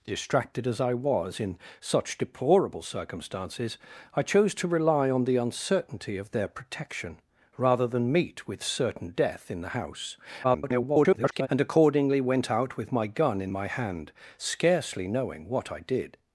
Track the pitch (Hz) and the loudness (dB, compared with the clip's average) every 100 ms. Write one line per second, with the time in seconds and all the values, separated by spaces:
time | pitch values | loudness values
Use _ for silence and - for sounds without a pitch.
0 | - 95 - 139 117 - 123 107 127 123 | -6 -8 0 0 0 -6 -4 -2 -2 0
1 | 143 110 90 - 104 90 - - - 135 | 0 0 -2 -4 -6 -6 -14 -16 -2 -2
2 | - - - - 131 190 117 82 - - | -2 -6 -6 -2 4 4 4 -6 -8 -8
3 | 85 90 - 95 92 - 117 - - - | -8 -10 -8 -8 -8 -6 -6 -8 -18 -20
4 | - - 143 202 214 - 180 170 160 147 | -6 -4 2 4 4 0 -2 2 4 4
5 | 135 131 123 123 120 - - 190 - - | 4 2 4 2 0 -4 -2 -2 -2 -10
6 | - 95 101 113 98 - - - 156 - | -6 -6 -4 -4 -4 -6 -14 -12 -10 -10
7 | 87 80 _ _ _ - 127 123 123 123 | -10 -14 _ _ _ 0 4 4 2 2
8 | 120 160 147 - - 101 - - 120 - | 2 2 0 -6 -10 -8 -6 -2 -2 -2
9 | 87 - 127 - - 90 90 127 80 - | -8 0 0 -2 -10 -8 -6 -6 -6 -10
10 | - - - - 127 123 - 123 127 147 | -14 -14 -18 -2 2 2 2 0 4 6
11 | 147 190 139 - 135 131 139 160 151 143 | 6 4 2 -2 0 2 4 6 6 6
12 | 139 139 127 131 123 113 127 - 110 123 | 2 2 2 0 2 0 0 -6 -2 -2
13 | 104 110 151 98 95 95 98 - 113 85 | -2 0 0 0 -4 -4 -4 -4 -4 -6
14 | 73 _ - - - - 165 175 - - | -10 _ -20 -12 -8 2 2 2 -2 -6
15 | 92 123 113 78 80 123 - 78 82 127 | -2 -2 -2 -6 -4 -4 -4 -12 -4 -4
16 | 80 - _ | -4 -12 _